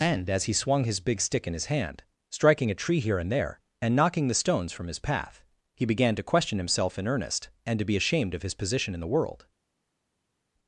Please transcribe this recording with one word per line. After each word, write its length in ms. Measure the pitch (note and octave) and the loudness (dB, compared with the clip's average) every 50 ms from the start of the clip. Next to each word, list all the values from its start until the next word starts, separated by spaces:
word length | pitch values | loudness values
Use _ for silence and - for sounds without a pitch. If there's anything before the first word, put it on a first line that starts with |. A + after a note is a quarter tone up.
And 300 | D3+ E3+ D#3 F#2+ F2+ F#2+ | 2 2 0 0 0 0
as 140 | F#2+ F#2+ - | 0 0 0
he 80 | - G#2 | 0 0
swung 320 | - - C3+ C#3 C#3+ B2+ | 0 2 2 2 2 2
his 140 | A#2 G#2 F#2+ | 0 -2 -2
big 220 | - B2+ A#2 F#2+ | 0 -2 0 0
stick 240 | - - - A#2+ - | -2 -2 -2 -2 -2
in 80 | E3+ E3+ | -4 -6
his 120 | E2 - | -6 -4
hand, 360 | - D3 D3 G2+ D2 C#2 - - _ _ _ _ _ | -2 -2 -2 -2 -4 -8 -12 -20 _ _ _ _ _
striking 400 | - - - D3+ D#3 - C3+ A2 | -4 4 6 6 6 6 2 -2
a 40 | F#2+ | -2
tree 240 | - - - F3 E3 | -2 -2 0 0 0
here 200 | G#2+ A2 G2+ F2+ | 2 0 0 0
and 120 | E2+ F#2 | 0 0
there, 280 | A#2+ C#3 F#2 - - _ _ _ _ _ A#2+ | 0 -2 -2 -4 -6 _ _ _ _ _ 0
and 120 | A#2 A#2+ | 2 4
knocking 340 | C3+ D#3 E3+ - E3 D3 B2+ | 4 4 2 2 0 0 0
the 120 | A2+ - | 0 0
stones 320 | - F3+ F3 A2+ F2 E2+ - | 2 2 0 0 0 -4 -6
from 140 | - F2 | -8 -8
his 100 | E2+ E2+ | -8 -8
path, 460 | - - - D3 A2+ - - - - - _ _ _ _ _ _ | -6 -4 -2 -2 -2 -4 -8 -14 -20 -20 _ _ _ _ _ _
he 100 | _ B2+ | _ 0
began 300 | A2 A2 G2+ B2+ A#2 G#2+ | 0 4 4 4 2 2
to 80 | G#2 - | 0 0
question 340 | - - E3+ D#3 - - | 2 2 2 2 2 -2
himself 400 | G2 F2+ F2 - - F#2+ F#2 - | -2 -2 0 0 0 0 0 -2
in 100 | - F#2+ | -2 -2
earnest, 420 | A2 C#3 B2+ E2+ - - - - - _ _ _ | -2 -2 -2 -2 -4 -6 -8 -8 -10 _ _ _
and 100 | A#2 A#2 | -2 -2
to 80 | G#2+ G#2+ | 0 2
be 100 | G2 G#2 | 2 2
ashamed 380 | F#2+ - - E3+ E3 A#2+ F2+ E2+ | 2 2 2 2 0 0 0 -2
of 80 | E2+ | -4
his 140 | F#2+ F#2+ - | -6 -6 -6
position 400 | - G#2 F#2+ A#2+ C3+ - - F#2 | -4 -4 -2 -2 -2 -2 -4 -6
in 40 | E2 | -6
the 140 | E2+ F2 A#2+ | -4 0 0
world. 320 | D#3+ C3+ - - - - _ _ _ _ _ _ _ _ _ _ _ _ _ _ _ _ _ _ _ _ _ _ _ _ | 0 0 -2 -6 -14 -20 _ _ _ _ _ _ _ _ _ _ _ _ _ _ _ _ _ _ _ _ _ _ _ _